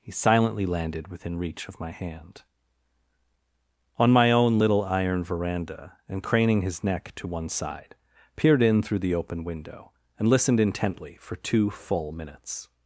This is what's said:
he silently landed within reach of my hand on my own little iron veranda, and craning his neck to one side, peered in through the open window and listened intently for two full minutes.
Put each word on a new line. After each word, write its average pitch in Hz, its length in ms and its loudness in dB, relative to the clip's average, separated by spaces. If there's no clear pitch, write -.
he - 100 -16
silently 110 540 2
landed 82 420 -4
within 85 300 -10
reach 85 300 -8
of - 120 -18
my 82 120 -8
hand 80 540 -12
on 120 140 4
my 120 200 6
own 120 280 4
little 107 280 4
iron 92 380 0
veranda, 87 680 -6
and 95 160 -6
craning 113 380 2
his 92 220 -6
neck 95 320 -4
to - 120 -10
one 82 220 -6
side, - 460 -8
peered 151 260 4
in 110 220 6
through 104 160 -2
the 90 160 0
open 85 280 -4
window 80 480 -10
and 110 100 2
listened 123 320 4
intently 95 580 -2
for - 180 -12
two 104 340 0
full 80 420 -4
minutes. 78 560 -12